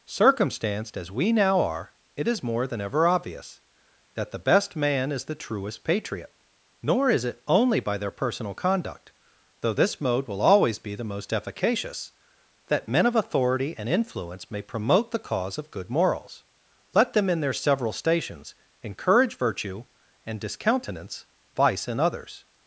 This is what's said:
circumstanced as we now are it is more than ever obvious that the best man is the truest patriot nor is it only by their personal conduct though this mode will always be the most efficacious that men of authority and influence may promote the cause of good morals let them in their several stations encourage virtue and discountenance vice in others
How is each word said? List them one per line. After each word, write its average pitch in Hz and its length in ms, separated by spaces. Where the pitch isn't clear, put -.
circumstanced 127 920
as 90 140
we 143 200
now 196 280
are 85 340
it 151 120
is 226 160
more 120 240
than 120 140
ever 131 260
obvious 95 540
that 107 160
the 98 80
best 170 360
man 143 360
is 139 140
the 156 120
truest 107 480
patriot 160 500
nor 226 280
is 131 160
it 120 220
only 214 320
by 104 180
their 98 140
personal 110 420
conduct - 580
though 113 140
this 147 260
mode 131 260
will 98 160
always 147 380
be 101 160
the 110 80
most 104 300
efficacious 107 800
that - 200
men 147 180
of 233 80
authority 131 640
and 110 140
influence 98 640
may 104 100
promote 139 480
the 220 160
cause 95 320
of 151 140
good 95 180
morals 139 540
let 233 200
them 202 140
in 170 120
their 139 140
several 135 380
stations 151 640
encourage 202 520
virtue 107 500
and 107 120
discountenance 98 840
vice 131 320
in 120 120
others - 460